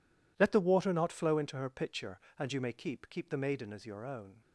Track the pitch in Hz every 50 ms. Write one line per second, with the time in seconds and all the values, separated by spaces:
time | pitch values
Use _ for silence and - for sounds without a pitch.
0 | _ _ _ _ _ _ _ _ 190 - - 214 175 180 185 185 175 196 180 165
1 | 165 170 - - 175 160 156 156 143 117 - 131 135 127 _ - 160 - - -
2 | - 101 92 - - - _ - 147 127 131 135 127 120 117 - - 175 123 -
3 | - _ - 180 170 _ 160 139 135 139 143 131 123 104 104 101 - 113 101 104
4 | 113 135 139 117 101 98 98 110 _ _